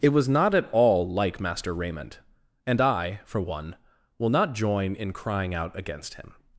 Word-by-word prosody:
It 145 - +7
was 145 -2 +4
not 155 +10 +4
at 180 - +3
all 110 -7 +5
like 95 0 -1
Master 90 -2 -4
Raymond; 85 -4 -7 0.5
and 125 0 +2
I, 100 -7 +1
for 110 - -5
one, 85 -3 -7 0.4
will 115 0 0
not 125 - +3
join 100 -3 -1
in 100 -3 -6
crying 95 -3 -4
out 85 -1 -5
against - - -9
him." - - -18
100 Hz, 180 wpm, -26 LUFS, 90-120 Hz, 0.5 s, It